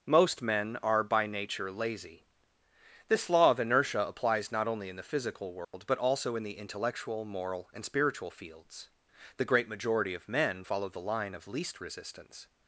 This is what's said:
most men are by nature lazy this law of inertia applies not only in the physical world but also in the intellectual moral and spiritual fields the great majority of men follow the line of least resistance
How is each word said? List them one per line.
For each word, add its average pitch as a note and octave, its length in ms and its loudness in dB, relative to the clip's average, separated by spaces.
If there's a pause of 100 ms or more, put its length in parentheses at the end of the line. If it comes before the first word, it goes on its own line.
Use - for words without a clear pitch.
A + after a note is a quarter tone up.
most E3 360 6
men A2 360 0
are A2 260 2
by G#2+ 240 2
nature G2+ 440 -6
lazy F#2+ 520 -8 (840)
this - 220 0
law E3+ 220 10
of B2 80 2
inertia A#2+ 440 4
applies A2 480 0
not A2 160 0
only G#2+ 220 -4
in F#2 60 -12
the F#2 80 -10
physical G#2+ 500 -4
world F2+ 320 -10
but C3 140 0
also B2+ 360 0
in A2 80 -2
the G#2 140 -8
intellectual G#2 680 -4
moral F#2 480 -6
and G#2+ 140 -12
spiritual C#3 460 -2
fields - 580 -16 (480)
the C3 80 0
great A#2+ 240 4
majority G#2+ 460 0
of E2+ 140 -12
men G#2+ 340 0
follow G2 280 -2
the F#2 120 -8
line G2+ 340 -4
of F2 140 -14
least C#3 320 -6
resistance - 680 -14 (180)